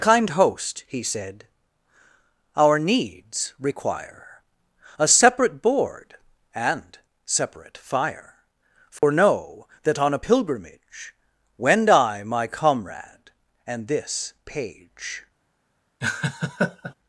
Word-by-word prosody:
Kind 225 Hz, -1 st, +5 dB
host," 190 Hz, -, +1 dB
he 125 Hz, -4 st, -8 dB
said," 100 Hz, -2 st, -6 dB, 1.1 s
our 150 Hz, 0 st, +6 dB
needs 110 Hz, -, -2 dB
require 140 Hz, +1 st, -7 dB, 0.6 s
A 155 Hz, 0 st, +2 dB
separate 240 Hz, -, +7 dB
board 240 Hz, +5 st, -2 dB, 0.4 s
and -, -, -4 dB, 0.3 s
separate -, -, -3 dB
fire; -, -, -5 dB, 0.5 s
For 150 Hz, -, +2 dB
know, 190 Hz, +7 st, +2 dB, 0.2 s
that 150 Hz, -1 st, 0 dB
on 140 Hz, 0 st, +2 dB
a 140 Hz, -, -4 dB
pilgrimage 240 Hz, +4 st, -3 dB, 0.4 s
"Wend 220 Hz, 0 st, +3 dB
I, 105 Hz, -, +5 dB
my 115 Hz, +1 st, -3 dB
comrade, 130 Hz, -, -3 dB, 0.4 s
and 120 Hz, -3 st, -9 dB
this 150 Hz, -, -4 dB
page. 485 Hz, +1 st, -10 dB
150 Hz, 90 wpm, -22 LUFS, -, 1.1 s, separate